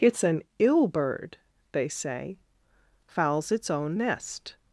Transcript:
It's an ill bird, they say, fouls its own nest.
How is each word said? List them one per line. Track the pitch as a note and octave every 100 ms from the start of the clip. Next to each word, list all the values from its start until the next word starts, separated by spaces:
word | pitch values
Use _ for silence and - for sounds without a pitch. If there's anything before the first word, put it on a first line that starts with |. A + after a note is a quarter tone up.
It's | A#3 -
an | F3+ D#3+ - _
ill | A3+ D#4+ A#3
bird, | D#3+ C3+ - - - _ _ _
they | D3 C3+
say, | - D3 B2 C#3+ F#3+ _ _ _ _ _ _
fouls | _ - D#3 D3+ -
its | A3 -
own | D3 D3+ F#3
nest. | A#3+ C#3+ - - - - _